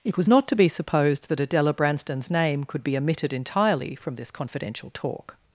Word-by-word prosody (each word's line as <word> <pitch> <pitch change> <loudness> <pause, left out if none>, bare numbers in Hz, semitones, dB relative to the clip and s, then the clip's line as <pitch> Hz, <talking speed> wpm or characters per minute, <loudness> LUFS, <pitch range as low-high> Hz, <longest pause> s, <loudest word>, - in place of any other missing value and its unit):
It 205 -6 -3
was 180 +4 +2
not 265 +4 +7
to 280 - +2
be 195 -6 +6
supposed 145 -3 0
that 155 -3 -1
Adela 150 +1 +2
Branston's 145 -2 -2
name 155 -4 +1
could 145 -1 -8
be 140 -1 -1
omitted 150 0 -1
entirely 165 +5 0
from - - -9
this - - -9
confidential - - -8
talk. - - -8
150 Hz, 195 wpm, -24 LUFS, 140-175 Hz, -, not